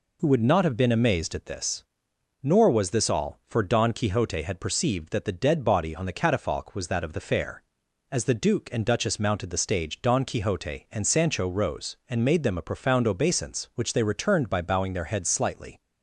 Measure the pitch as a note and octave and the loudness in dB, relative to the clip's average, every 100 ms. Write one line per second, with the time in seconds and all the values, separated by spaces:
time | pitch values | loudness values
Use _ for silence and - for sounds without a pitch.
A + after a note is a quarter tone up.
0 | _ _ D#3 C3 A2+ F3+ F3+ A2 B2 A#2 | _ _ 2 4 4 4 2 2 2 4
1 | A#2+ F2 D#2+ D2+ - C#2 - - _ _ | 4 2 -2 -8 -8 -8 -6 -8 _ _
2 | _ _ _ _ C3 G3 A3 A2+ F#2 F2+ | _ _ _ _ 2 6 6 4 2 0
3 | - E2+ D2 - _ A#2 F#2+ A2+ A#2 A2 | 0 -2 -4 -10 _ -2 2 2 2 0
4 | A2 G#2+ A2 E2+ D#2 F#2 G2 - E3+ F#2 | -2 0 0 -2 -6 -6 -4 -2 0 -2
5 | D#2 G#2+ - F#2 C3+ D#3+ A2+ F#2+ D#2+ D#2+ | -4 -4 -4 -2 0 2 2 2 0 -6
6 | F#2 - E3+ C3 - C#2+ - G2+ F2+ F#2 | -8 -2 0 0 -2 -4 -6 -10 -4 -4
7 | E2+ F2 - G#2+ C#2 - _ _ _ _ | -4 -8 -2 -2 -2 -10 _ _ _ _
8 | _ C3+ B2 A2+ F#3+ G#3 - A#2+ G#2+ A#2 | _ -4 0 2 2 0 -2 -4 0 0
9 | A2+ - G#2 G#2 F#2 - - G2 D#2 - | 0 0 0 -2 -4 -6 -2 -2 -2 -2
10 | B2 B2+ B2+ A#2 G#2 F2+ F2+ C#2+ _ A2+ | 0 0 0 -2 -2 -2 -4 -10 _ -4
11 | G2+ D#3 E3 - F#2 F#2 F#2+ C2+ - - | 0 2 2 0 -2 0 -2 -2 -10 -14
12 | _ A#2+ B2 E3+ C3 F2+ - G2+ C3+ B2+ | _ 0 2 2 0 -2 -4 -4 0 2
13 | A2 F#2 D#3 - C#2 - - - A2+ C3 | 2 0 0 -2 -6 -10 -10 -6 -2 0
14 | G#2+ G#2 - F#3 A2+ F#2 F2 F#2+ F#2+ F#2 | 0 0 0 0 2 -2 0 0 0 -4
15 | D#2+ G#2 E2 - A2+ - - - _ _ | -4 -4 -2 -2 -2 -4 -14 -18 _ _